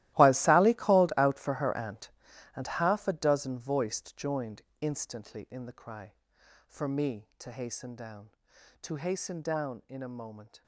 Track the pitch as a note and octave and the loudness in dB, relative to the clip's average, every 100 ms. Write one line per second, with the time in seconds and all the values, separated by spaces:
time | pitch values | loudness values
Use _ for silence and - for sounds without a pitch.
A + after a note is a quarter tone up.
0 | _ - C#3 C3 - D#3+ G#3 A#3 - F#3+ | _ 6 8 8 6 8 6 4 4 6
1 | F3 - C#3 C#3 - B2+ C3+ - A2+ G#2+ | 6 4 2 2 -6 -2 -2 -2 -6 -10
2 | - _ _ - - - C3 - E3+ G#3 | -18 _ _ -20 -14 -10 -8 0 0 2
3 | - E3 D3+ C#3+ C3+ B2+ B2 C#3 A2 - | -2 0 2 2 0 -8 -4 -2 -2 -4
4 | - - C#3+ C#3 A2+ G#2 _ _ D3+ C#3+ | -10 -8 -4 -4 -6 -12 _ _ -6 -4
5 | - A2+ - A2 - B2+ A#2+ - - G#2+ | -8 -10 -12 -14 -12 -12 -12 -14 -14 -14
6 | G2 _ _ _ _ _ _ - C#3+ C#3 | -16 _ _ _ _ _ _ -6 -4 -2
7 | D3 G#2+ G#2+ _ - A#2 A#2+ - B2+ A#2+ | -2 -4 -14 _ -14 -8 -8 -8 -12 -12
8 | A2+ G#2 G#2+ _ _ _ - _ - D3+ | -14 -14 -20 _ _ _ -20 _ -10 -6
9 | E3+ F#3 - E3+ D#3 D#3 C#3+ A#2 _ C3 | -4 -4 -6 -6 -4 -2 -4 -8 _ -10
10 | B2+ B2 A2+ G#2+ G#2+ - | -10 -10 -12 -14 -18 -20